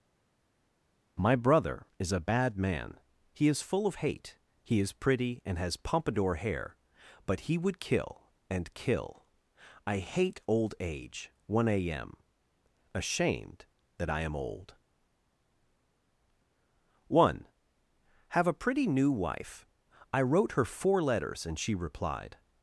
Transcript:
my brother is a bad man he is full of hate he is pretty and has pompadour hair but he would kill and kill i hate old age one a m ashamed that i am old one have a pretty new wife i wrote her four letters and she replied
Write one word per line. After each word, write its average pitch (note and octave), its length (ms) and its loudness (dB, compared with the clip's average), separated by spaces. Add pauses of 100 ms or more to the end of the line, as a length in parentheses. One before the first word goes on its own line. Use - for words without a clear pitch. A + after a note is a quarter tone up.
(1200)
my A2+ 140 6
brother A#2+ 520 2 (120)
is F#2+ 140 -2
a F2 160 0
bad A#2 280 0
man E2+ 440 -2 (340)
he D3+ 140 4
is - 200 0
full G3+ 200 0
of - 80 -4
hate - 420 -6 (240)
he A2+ 160 2
is G2 140 0
pretty B2 520 0
and F#2 140 -4
has F2+ 180 -4
pompadour G2+ 600 0
hair D#2+ 400 -6 (500)
but G2 240 -4
he E3+ 80 2
would F#3 220 -2
kill - 500 -2 (180)
and F#2 240 -4
kill - 520 -4 (600)
i G#2 140 -2
hate F#3 480 -2
old A2 320 2
age C#2+ 540 -8 (140)
one A2+ 200 2
a F#2+ 240 2
m A1 280 -8 (760)
ashamed F2+ 680 -2 (320)
that E2 140 -2
i D#2 100 0
am D#2 160 -4
old B1+ 380 -8 (2250)
one C3 400 4 (800)
have F3 180 4
a E3+ 120 -2
pretty C4+ 280 2
new C#3 240 4
wife - 560 -4 (440)
i C3+ 100 2
wrote E3 320 2
her C3+ 100 4
four F#3+ 360 2
letters G#2+ 460 0
and D#2+ 140 -4
she G#2+ 160 0
replied D2 640 -6 (240)